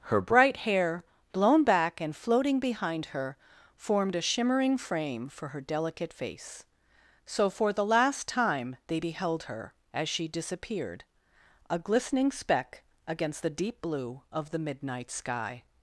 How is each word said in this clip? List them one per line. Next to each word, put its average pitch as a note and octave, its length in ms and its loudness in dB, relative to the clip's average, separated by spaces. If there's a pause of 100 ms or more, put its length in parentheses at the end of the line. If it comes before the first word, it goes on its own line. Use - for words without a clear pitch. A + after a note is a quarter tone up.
Her G#3+ 160 4
bright B3 360 6
hair, F3+ 460 0 (280)
blown A#3+ 320 6
back F3 380 4
and D#3 140 -4
floating C4+ 440 2
behind G3 480 -2
her, C3+ 300 -6 (380)
formed G3 400 0
a E3+ 60 0
shimmering C4 560 2
frame C#3+ 520 -4
for D3 200 -10
her C#3 120 -8
delicate D#3+ 520 -4
face. - 520 -10 (600)
So G3+ 240 2
for G#3 240 0
the G3+ 120 0
last A#3+ 420 2
time C#3 480 0 (120)
they E3 120 -2
beheld E3 460 -2
her, A2 300 -10 (200)
as D#3 160 -2
she E3 180 -4
disappeared, D#3 760 -6 (680)
a F3 80 0
glistening B3+ 540 2
speck - 520 -2 (240)
against D#3+ 380 -4
the E3 80 0
deep F3 320 -4
blue C3+ 400 -4 (100)
of D3+ 180 -4
the E3+ 80 -4
midnight C3+ 520 -6
sky. A#2+ 540 -6 (180)